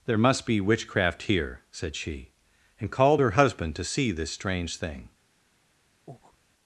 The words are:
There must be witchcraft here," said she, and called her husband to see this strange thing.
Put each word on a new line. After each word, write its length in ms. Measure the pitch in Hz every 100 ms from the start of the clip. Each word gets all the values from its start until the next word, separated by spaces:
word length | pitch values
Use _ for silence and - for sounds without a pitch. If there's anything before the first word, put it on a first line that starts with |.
| -
There 100 | 110
must 300 | 123 131 -
be 120 | 107
witchcraft 640 | 95 113 - 107 87 -
here," 380 | - 95 67 65 _
said 240 | - 82
she, 360 | - - 69 64 _ _ _ _ _
and 100 | 101
called 320 | - 135 151
her 120 | 127
husband 440 | 117 135 - 82 76
to 80 |
see 280 | - - 127
this 200 | 80 78
strange 460 | - 98 92 85 -
thing. 320 | 92 67 55 _ _ _ _ _ _ _ _ _ - 131 _ _ _ _